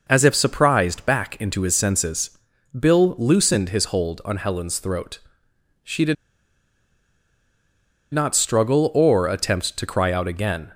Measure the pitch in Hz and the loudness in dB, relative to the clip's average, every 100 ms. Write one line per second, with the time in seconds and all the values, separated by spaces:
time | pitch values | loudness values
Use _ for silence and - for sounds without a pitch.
0 | - 131 143 - 131 - 147 123 90 - | 2 4 4 4 -2 2 2 4 0 -2
1 | - 127 95 - 104 98 92 - 101 95 | -2 -2 -4 -8 -6 -2 -2 0 0 0
2 | 82 78 - _ _ _ _ 127 147 170 | -4 -6 -8 _ _ _ _ -2 4 4
3 | 180 - 117 190 - 113 92 101 - 98 | 4 2 2 2 4 0 0 -4 -2 -2
4 | 82 82 - 98 104 90 85 - 95 87 | -2 -6 -8 -6 -4 -6 -6 -8 -6 -6
5 | - - _ _ _ _ _ _ - - | -8 -16 _ _ _ _ _ _ -12 -4
6 | 156 151 _ _ _ _ _ _ _ _ | -2 -2 _ _ _ _ _ _ _ _
7 | _ _ _ _ _ _ _ _ _ _ | _ _ _ _ _ _ _ _ _ _
8 | _ 147 147 - - 113 113 143 156 143 | _ -4 -2 -2 0 2 2 2 2 4
9 | 160 101 87 98 - 92 - - - - | 4 4 2 -2 -2 -2 -2 -8 -6 -2
10 | 92 90 90 87 104 85 73 | 0 0 -4 -4 -4 -4 -8